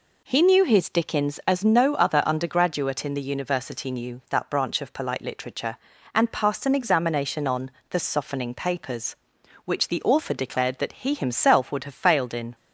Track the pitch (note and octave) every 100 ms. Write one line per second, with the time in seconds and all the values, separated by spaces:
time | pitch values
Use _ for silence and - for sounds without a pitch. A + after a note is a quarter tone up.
0 | _ _ - C4+ F4+ F#4+ E4+ G#3 - E3+
1 | - D3 C#3+ - - F3+ G#3+ A3+ C4+ D4
2 | F3 D3+ - D#3 E3+ F3 F3 D3+ C3+ C3
3 | D3 C#3+ C3+ C#3 C3 C3+ - B2 C3+ B2+
4 | B2 B2 _ C#3 - C#3+ B2+ - C#3 -
5 | B2+ B2+ B2 - B2 - A#2 A2+ _ _
6 | - - A#3 - G#3 G3+ C4 C#4 A#3 E3+
7 | E3+ D3+ C#3 - C#3+ B2+ C3 _ _ F3
8 | - D3 - C3+ B2 B2 F3+ F3+ - A#2+
9 | - - _ _ _ - - F3+ - -
10 | F#3 D4+ - C#3 C3+ - B2+ C3+ C#3+ -
11 | C4 D4 B2+ A#2+ C#4 C#3+ - C#3 C#3+ -
12 | F#3 D3+ B2+ A#2+ A#2 A#2+ _